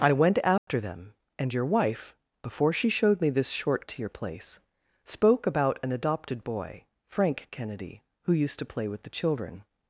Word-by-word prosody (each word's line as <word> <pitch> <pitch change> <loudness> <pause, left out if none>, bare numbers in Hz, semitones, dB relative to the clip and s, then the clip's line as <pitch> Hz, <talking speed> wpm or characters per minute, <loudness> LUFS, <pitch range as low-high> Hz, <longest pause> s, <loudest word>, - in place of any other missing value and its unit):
I 145 0 +7
went 160 +7 +5
after 185 - +2
them 95 0 -11 0.2
and 130 -3 -2
your 125 0 0
wife, 110 -4 0 0.3
before 145 +6 +1
she 235 +6 +2
showed 210 -3 +4
me 155 - +4
this 135 -2 +2
short - - -1
to - - -8
your - - -5
place, - - -8 0.4
spoke 225 +3 +4
about 140 -3 +2
an 130 0 -3
adopted 130 -2 -3
boy, 110 -5 -7 0.2
Frank 185 -8 0
Kennedy, 105 -7 -9 0.2
who 175 - +1
used 145 -4 +1
to 150 - -7
play 110 -3 -4
with 105 0 -8
the - - -15
children." 115 - -3
135 Hz, 180 wpm, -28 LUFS, 110-160 Hz, 0.4 s, I